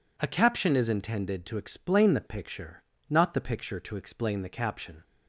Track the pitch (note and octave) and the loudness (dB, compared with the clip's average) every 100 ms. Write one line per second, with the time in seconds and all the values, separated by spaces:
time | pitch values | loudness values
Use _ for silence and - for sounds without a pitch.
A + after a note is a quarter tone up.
0 | _ _ - - A#3 A#3 F3+ C3+ A#2 G#2+ | _ _ -4 2 2 4 2 4 4 0
1 | G#2 A2 F#2+ F#2+ - A2 - - - G3 | -2 -4 -2 -6 -6 -8 -6 -10 2 4
2 | G#3+ C3 - G#2 - - D#2+ - _ _ | 6 4 0 -10 -8 -12 -12 -16 _ _
3 | _ D3+ F3 - - A#2+ - F#2 - G2+ | _ 2 4 0 -2 -6 -4 -8 -6 -8
4 | - - A2+ G#2 F#2 - A2+ - - D#2 | -8 -4 -2 -2 -4 -4 -4 -4 -14 -16
5 | - _ | -20 _